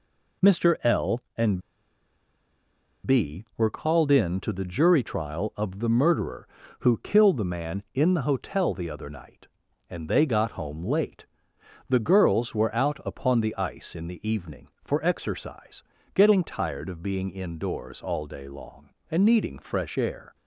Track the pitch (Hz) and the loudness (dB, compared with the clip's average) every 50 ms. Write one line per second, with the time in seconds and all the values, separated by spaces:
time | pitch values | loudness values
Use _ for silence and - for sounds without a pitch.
0 | _ _ _ _ _ _ _ _ - 202 185 - - 175 170 - - 120 107 85 | _ _ _ _ _ _ _ _ 6 6 6 6 2 2 2 4 2 2 2 2
1 | 76 90 107 127 _ _ _ - 117 107 98 90 - _ _ _ _ _ _ _ | 2 0 -2 -4 _ _ _ 0 2 2 2 0 -4 _ _ _ _ _ _ _
2 | _ _ _ _ _ _ _ _ _ _ _ _ _ _ _ _ _ _ _ _ | _ _ _ _ _ _ _ _ _ _ _ _ _ _ _ _ _ _ _ _
3 | - - 135 127 85 73 76 95 107 _ _ - 113 110 - - - 156 165 170 | 0 2 2 2 2 0 -4 -10 -12 _ _ 0 0 0 0 -2 -2 2 2 2
4 | 156 139 143 135 95 85 90 92 - 120 98 92 95 90 87 123 160 180 180 147 | 4 4 4 4 4 2 -2 -2 -2 -4 -4 -4 -4 -4 0 2 4 4 4 2
5 | 117 - - 92 78 73 76 80 98 107 _ - 107 95 95 101 117 113 113 120 | 0 -2 -4 -6 -4 -4 -4 -4 -4 -4 _ -4 -4 -4 -4 -4 0 0 2 4
6 | 139 170 165 120 87 69 62 57 - _ _ - - - - _ - 127 117 - | 4 2 2 0 -2 -4 -6 -10 -14 _ _ -20 -20 -20 -20 _ 2 2 2 2
7 | - - - 208 214 202 165 120 98 90 90 85 82 82 87 98 - _ _ 135 | -2 2 4 6 6 6 4 2 -2 -2 -2 -4 -4 -4 -6 -6 -8 _ _ 0
8 | 151 185 185 160 120 147 139 123 - - - 196 180 120 87 - 87 82 76 76 | 2 2 2 0 0 -2 -2 -2 -4 -4 -2 -2 0 0 -2 -2 -4 -6 -6 -8
9 | 76 71 73 65 - - _ _ - _ _ _ _ _ _ _ _ _ - 85 | -8 -10 -10 -12 -14 -16 _ _ -20 _ _ _ _ _ _ _ _ _ -8 -8
10 | 80 78 104 131 160 139 117 107 110 110 - - 80 73 76 80 85 101 139 160 | -4 0 2 2 2 2 2 0 0 0 -4 -8 -8 -6 -6 -6 -4 -2 -2 -2
11 | 131 - _ - - _ _ _ _ _ _ _ _ - - - _ _ 131 123 | -2 -4 _ -20 -20 _ _ _ _ _ _ _ _ -20 -20 -20 _ _ 0 0
12 | 110 113 185 208 190 120 98 110 120 - - 107 110 107 - 113 131 147 - - | 2 4 4 6 6 4 4 2 0 -2 0 0 0 0 0 0 -2 -2 -2 -4
13 | - 107 - - - 127 127 117 110 107 - - 95 80 71 - - - - 85 | -8 -8 -8 -2 0 2 2 2 2 0 -2 -2 -4 -4 -4 -10 -16 -12 -8 -8
14 | 82 85 90 - - 107 110 107 87 82 71 - - _ _ _ _ - 143 151 | -6 -6 -8 -4 -2 -2 -2 -2 -4 -8 -14 -14 -16 _ _ _ _ -4 -4 0
15 | - 175 170 - - 110 92 - - 78 - - - - - - _ _ _ _ | 0 -2 -2 -2 -4 -6 -6 -6 -8 -12 -12 -12 -20 -20 -20 -20 _ _ _ _
16 | _ _ _ - 202 208 208 190 170 - - - 92 80 71 69 76 90 90 80 | _ _ _ 4 6 6 6 4 2 -2 -2 -2 -2 -2 -2 -4 -6 -6 -8 -6
17 | 85 98 98 95 95 95 87 95 92 85 82 80 95 95 82 67 62 65 65 - | -4 -2 -2 -2 -2 -4 -4 -6 -6 -6 -4 -4 -4 -4 -4 -4 -6 -10 -12 -10
18 | - 87 87 78 76 73 78 71 69 69 69 71 64 58 - - - _ _ _ | -6 -4 -4 -4 -4 -6 -8 -10 -10 -10 -10 -10 -12 -12 -16 -20 -20 _ _ _
19 | _ _ 160 175 196 220 240 226 139 80 69 - - - - 95 85 - - 135 | _ _ 0 2 4 4 4 2 2 -2 -8 -10 -10 -4 -2 -2 -2 -2 -2 -2
20 | 120 101 73 - - - _ _ _ | -2 -2 -4 -8 -16 -20 _ _ _